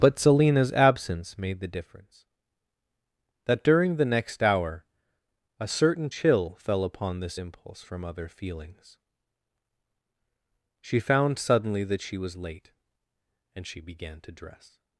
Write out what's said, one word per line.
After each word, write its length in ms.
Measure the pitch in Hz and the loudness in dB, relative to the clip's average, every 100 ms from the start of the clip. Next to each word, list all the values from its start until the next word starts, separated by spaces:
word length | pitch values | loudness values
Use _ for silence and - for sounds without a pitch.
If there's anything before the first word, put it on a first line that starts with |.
But 160 | 139 - | 4 6
Selina's 560 | 151 143 151 139 127 | 4 6 6 4 2
absence 640 | - 135 131 - 85 87 - | 6 4 4 -6 -8 -8 -8
made 220 | 95 95 | -8 -6
the 80 | 95 | -8
difference 580 | 87 85 95 98 _ _ _ _ _ _ _ _ _ _ _ _ _ | -8 -12 -20 -20 _ _ _ _ _ _ _ _ _ _ _ _ _
that 180 | - 120 | -2 2
during 340 | - 160 180 160 | 4 4 4 0
the 140 | 135 | 2
next 300 | 117 - - | 2 -2 0
hour 420 | 110 98 82 80 _ _ _ _ _ _ _ _ | 2 2 0 -8 _ _ _ _ _ _ _ _
a 80 | 107 | -8
certain 420 | - 156 165 151 | 2 2 2 -6
chill 480 | - 165 117 85 - | 0 2 2 0 -8
fell 280 | - 98 | -4 -2
upon 340 | 92 - 98 90 | -2 -4 -6 -4
this 220 | 90 - | -8 -10
impulse 440 | 90 - - - | -12 -14 -20 -20
from 220 | - 90 | -14 -10
other 240 | 87 85 82 | -10 -10 -12
feelings: 720 | _ 92 82 78 90 - _ _ _ _ _ _ _ _ _ _ _ _ _ _ _ _ _ _ _ | _ -10 -10 -14 -20 -20 _ _ _ _ _ _ _ _ _ _ _ _ _ _ _ _ _ _ _
she 180 | - 120 | -4 -4
found 380 | - 135 143 104 | 2 2 2 -2
suddenly 440 | - 117 107 101 | 2 2 2 -4
that 180 | 98 98 | -2 -4
she 160 | - 98 | -4 -8
was 180 | 92 90 | -8 -8
late 380 | 87 92 _ _ _ _ _ _ _ _ _ 98 | -12 -12 _ _ _ _ _ _ _ _ _ -14
and 100 | 90 | -14
she 140 | - | -14
began 400 | 80 82 82 78 | -16 -12 -14 -14
to 120 | - | -18
dress. 480 | 80 82 - - _ _ | -16 -18 -18 -20 _ _